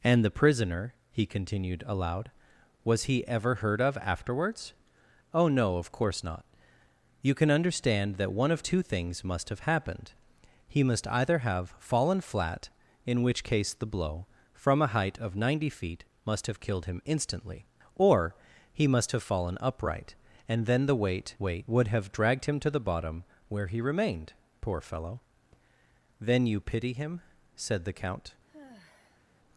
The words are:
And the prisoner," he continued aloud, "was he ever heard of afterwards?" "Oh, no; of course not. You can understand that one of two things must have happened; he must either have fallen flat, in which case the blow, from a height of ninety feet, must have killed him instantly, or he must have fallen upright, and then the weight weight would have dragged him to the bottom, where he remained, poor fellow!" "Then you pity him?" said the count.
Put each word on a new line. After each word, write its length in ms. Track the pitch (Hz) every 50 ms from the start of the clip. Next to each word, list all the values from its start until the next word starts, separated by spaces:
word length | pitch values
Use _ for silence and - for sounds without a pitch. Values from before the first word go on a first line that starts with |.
| -
And 220 | 117 123 120 110
the 60 | 104
prisoner," 640 | - - 143 151 147 120 110 90 85 87 101 120 - _ _ _
he 140 | _ - 107
continued 560 | - - 104 95 - 107 98 92 90 90 85 -
aloud, 460 | - 104 95 90 85 85 95 113 - _ _ _ _ - _ _ _ _ _ _
"was 200 | 113 117 110 -
he 240 | - 131 123 -
ever 280 | - 120 113 101 123 127
heard 240 | - - 107 104 107
of 180 | 123 139 135
afterwards?" 760 | - - 101 90 - - - 123 135 170 208 226 - - - - _ _ _ _ _ _ _ _ _ _ _
"Oh, 160 | - 165 175
no; 300 | 165 139 127 117 98 90
of 140 | 87 85 -
course 320 | - - 117 101 90 - -
not. 200 | 82 80 - - _ _ _ _ _ _ _ _ _ _ _ _ _ _ _
You 140 | - 131 139
can 160 | - 160 151
understand 640 | 143 151 170 180 160 - - 131 110 101 101 104 98
that 180 | 95 98 98 98
one 160 | 104 127 147
of 160 | 165 151
two 180 | - - - 185
things 440 | 175 - 110 90 85 87 87 - -
must 240 | 92 90 87 - -
have 120 | 107 -
happened; 520 | - 156 165 156 - - 92 - - - - - _ _ _ _ - - _ _ _ -
he 160 | - 147 135
must 240 | 131 120 - - 98
either 300 | 107 123 131 - 170 151
have 320 | 120 117 92 90 90 - - -
fallen 400 | - - 127 117 131 165 190 190
flat, 480 | - - - 104 85 80 - - - - _ _ _ _ _ _ _
in 180 | 123 123 120
which 200 | 120 123 117 -
case 320 | - - 120 104 101 - -
the 160 | _ 123 107
blow, 360 | 107 95 82 76 76 82 90 _ _ _ _ _
from 280 | _ - - 139 139 147
a 140 | 156 123 101
height 240 | 110 98 98 - -
of 160 | 120 101 90
ninety 340 | 101 113 127 151 156 156 147
feet, 360 | - - - 82 85 - - _ _ _ _
must 220 | 107 107 - -
have 140 | - 104 -
killed 240 | - - 101 92 -
him 180 | 98 90 - _
instantly, 640 | 143 156 147 - - - - - 95 87 - - _ _ _ - _ _
or 400 | - 190 202 170 95 85 82 - - - - - - _ _
he 140 | _ - 151
must 240 | 139 131 120 - -
have 140 | - 117 -
fallen 340 | - 104 90 87 87 92 -
upright, 540 | 117 131 - - - 82 80 - - - - - _ - - - _
and 180 | - 113 117 110
then 220 | 110 123 127 139
the 80 | 139 143
weight 400 | 117 104 95 92 95 - - - -
weight 260 | 101 95 85 87 -
would 220 | - 113 123 120 104
have 240 | 113 113 95 98
dragged 320 | - - 107 113 131 131 -
him 160 | - 147 139
to 100 | - 151
the 80 | 143 143
bottom, 460 | 110 98 87 85 82 80 78 85 90 _ _ _ _ _
where 180 | 107 101 101
he 140 | 87 104 113
remained, 520 | 117 135 147 185 220 180 101 82 78 - - _ _ _ _ _
poor 200 | - 113 95 78
fellow!" 380 | - - - 80 80 85 107 123 _ _ _ _ _ _ - _ _ _ _ _ _ _ _ _ _ _ _ _
"Then 260 | 107 113 123 127 123
you 140 | 117 107 101
pity 320 | - - - 117 120 127
him?" 280 | 120 123 151 151 175 170 - - _ _ _ _ _
said 260 | - - - 101 92
the 100 | 85 98
count. 420 | 90 - - 92 92 - - - - _ _ _ _ 311 285 262 240 202 170 - _ _ _ _ _ _ _ _ _ _ _ _ _